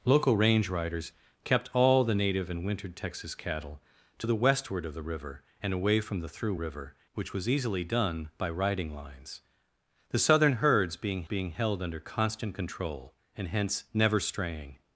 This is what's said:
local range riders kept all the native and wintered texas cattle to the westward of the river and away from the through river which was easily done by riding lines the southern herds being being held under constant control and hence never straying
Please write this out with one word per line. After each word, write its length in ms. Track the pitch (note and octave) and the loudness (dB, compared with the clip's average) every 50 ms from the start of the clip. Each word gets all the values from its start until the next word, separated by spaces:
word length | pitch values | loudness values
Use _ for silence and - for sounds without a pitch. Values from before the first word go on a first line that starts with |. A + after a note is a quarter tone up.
| _ | _
local 320 | B2 C3+ D3 C#3+ C#3+ A#2 | 6 4 6 6 4 4
range 320 | G2 G#2+ A2+ A2+ A2 G2+ | 6 6 6 6 6 4
riders 440 | F2+ F#2 F2 E2+ E2 E2 E2+ D#2+ - _ _ _ _ _ _ _ | 2 -2 -2 -2 -2 -4 -4 -6 -8 _ _ _ _ _ _ _
kept 260 | - C3 A#2+ - - - | 2 2 2 2 0 2
all 280 | B2+ B2+ C3 C3 C3 B2+ | 4 6 6 6 6 4
the 120 | A2+ G#2+ | 4 2
native 340 | G2+ G2+ G2 F#2 F#2+ F2+ F2+ | 2 2 2 2 0 -2 -2
and 160 | F2 E2+ F2 | -4 -2 -2
wintered 300 | G2 G#2 - - F#2 F2+ | -2 -2 -4 -6 -10 -8
texas 400 | - - F2+ - - - E2 - | -6 -8 -6 -6 -8 -10 -10 -12
cattle 440 | - - F2+ D#2 D#2 D2 D2 D2+ D2 _ _ _ _ _ _ _ | -8 -4 -4 -4 -4 -4 -8 -12 -12 _ _ _ _ _ _ _
to 100 | _ - | _ -2
the 100 | A2+ A#2 | 0 0
westward 500 | G#2 A2+ C3 C#3 C3+ - - G2+ F2+ D#2+ | 4 4 2 2 2 -2 -4 -6 -4 -4
of 100 | D#2+ D2 | -4 -8
the 80 | D#2+ | -6
river 400 | D#2 D#2+ E2 D2+ C#2+ C#2+ C#2+ D2 _ _ _ _ | -6 -4 -6 -4 -6 -10 -12 -12 _ _ _ _
and 120 | - G2 | -4 -2
away 280 | F#2+ F#2 F#2 G#2 G#2+ A2 | -2 0 2 2 2 2
from 200 | G#2+ - G#2+ F2+ | 2 -2 -4 -4
the 80 | E2 D#2 | -4 -6
through 260 | - - - G#2+ G2 | -8 -6 -4 -4 -2
river 400 | D#2+ E2 D#2+ C#2 C#2+ C#2 C#2 - _ _ _ _ | -2 -4 -6 -6 -8 -12 -12 -16 _ _ _ _
which 180 | - F#2+ - | -8 -8 -4
was 160 | - G2 F2+ A2 | -6 -4 -2 0
easily 340 | C3+ D3 B2 A#2 G2 F#2 | 0 0 0 -2 -2 -2
done 480 | F2 E2 A2+ A#2+ A2 F2+ E2 E2 D#2+ D#2 _ _ | -2 0 0 0 0 0 0 -4 -6 -8 _ _
by 120 | G2 E2+ | -4 -4
riding 440 | E2 F2 G2 G2+ G2+ F#2 E2+ D#2 D2+ | -2 0 0 0 0 -2 -4 -4 -6
lines 480 | D2 D2 C#2 C#2 C2 C2+ - - - _ _ _ _ _ _ _ _ _ _ _ _ _ _ | -8 -10 -12 -16 -16 -16 -16 -18 -18 _ _ _ _ _ _ _ _ _ _ _ _ _ _
the 80 | - A2+ | -2 0
southern 340 | - - D#3 D3+ D3+ D3 C3 | 4 4 6 6 6 4 4
herds 420 | G#2+ C3 D3+ C3 G#2+ F#2+ F2 - | 2 2 4 4 4 2 0 -4
being 280 | - - G#2 F#2+ F#2 E2 | -6 -4 -4 -2 -4 -4
being 280 | - G#2 G2 F#2 F2 | -4 -4 -4 -2 -4
held 320 | D#2+ - A2+ A2 G#2 F2 F#2 | -4 -2 -2 -2 0 -2 -4
under 160 | F2 E2 D#2+ | -6 -6 -8
constant 560 | - - - - A2 A2 A2 - A#2 G#2 F2 | -10 -6 -2 0 0 0 -2 -4 -6 -6 -4
control 580 | - F2+ E2+ - - F#2+ E2 D2 C2+ C2 C2 _ _ _ _ _ | -4 -6 -6 -4 -4 -4 -4 -4 -6 -10 -14 _ _ _ _ _
and 120 | - G2 E2 | -8 -6 -2
hence 340 | E2+ G#2+ G2+ G2 - - - _ - | -2 -2 -2 -2 -4 -6 -8 _ 2
never 260 | A2 A2 G#2+ G#2+ G#2 | 2 4 4 4 2
straying 600 | - - - - F#2 E2+ E2 D#2 D2 C#2 C#2+ _ _ _ _ | 0 -2 -4 -4 -4 -4 -4 -6 -10 -12 -16 _ _ _ _